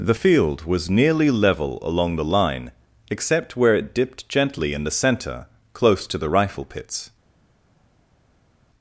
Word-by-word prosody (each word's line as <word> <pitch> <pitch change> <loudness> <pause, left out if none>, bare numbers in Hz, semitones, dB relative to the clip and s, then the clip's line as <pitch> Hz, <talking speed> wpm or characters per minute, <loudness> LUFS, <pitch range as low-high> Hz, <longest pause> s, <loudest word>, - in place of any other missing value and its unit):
The 115 - +2
field 110 - +2
was 90 +1 -2
nearly 150 +10 +4
level 105 -8 +1
along 85 +1 -1
the 80 -2 -3
line, 75 -8 0 0.4
except 160 -3 -2
where 120 -3 +5
it - - -3
dipped 130 +1 -4
gently 140 - -1
in 75 0 -5
the 75 - -4
center, 120 - -1 0.3
close - - +2
to - - -4
the 80 - -5
rifle 100 -5 0
pits. - - -9
100 Hz, 145 wpm, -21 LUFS, 80-130 Hz, 0.4 s, where